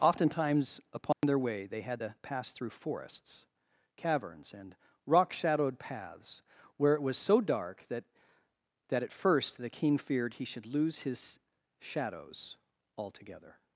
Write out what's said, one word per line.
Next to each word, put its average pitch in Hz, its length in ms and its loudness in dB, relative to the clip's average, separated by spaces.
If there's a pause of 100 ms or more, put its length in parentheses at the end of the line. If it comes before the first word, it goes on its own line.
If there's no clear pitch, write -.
Oftentimes 156 800 2 (120)
upon - 340 0
their 139 100 4
way 110 300 0
they 107 140 -6
had 113 200 -4
to 107 240 -6
pass 127 300 -6
through 120 160 -6
forests, - 800 -10 (500)
caverns, 104 560 -2
and 98 240 -16 (280)
rock 175 280 6
shadowed 147 440 2
paths, 95 640 -12 (360)
where 143 180 6
it 147 80 -2
was 131 140 0
so 220 240 4
dark 104 480 -4
that 117 160 -6 (840)
that 123 160 0
at 117 80 -6
first - 460 2
the 120 120 -8
king 147 300 2
feared 123 380 -2
he 131 100 -8
should 113 220 -10
lose 151 340 -2
his - 400 -6 (380)
Shadows 90 760 -8 (400)
altogether. 98 600 -12 (160)